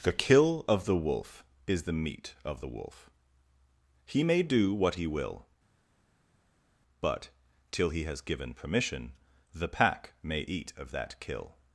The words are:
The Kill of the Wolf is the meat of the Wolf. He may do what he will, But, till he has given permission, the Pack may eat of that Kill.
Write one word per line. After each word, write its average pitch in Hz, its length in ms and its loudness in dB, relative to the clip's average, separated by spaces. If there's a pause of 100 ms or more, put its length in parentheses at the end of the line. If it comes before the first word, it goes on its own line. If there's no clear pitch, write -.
The - 100 2
Kill 156 540 6
of 98 180 2
the 95 100 2
Wolf 73 480 -2 (240)
is 90 160 0
the 87 100 -2
meat 80 400 -4 (100)
of 73 200 -8
the 69 80 -8
Wolf. 50 400 -12 (960)
He 143 180 0
may 170 200 4
do 113 300 4
what 95 220 2
he 87 100 -2
will, 67 420 -4 (1500)
But, - 300 -4 (420)
till 85 200 0
he 80 140 -4
has 73 160 -6
given 65 340 -8
permission, 71 580 -4 (400)
the 82 160 -4
Pack - 440 0 (100)
may 78 160 -2
eat - 380 -6
of 65 160 -12
that - 260 -8
Kill. 50 380 -10 (180)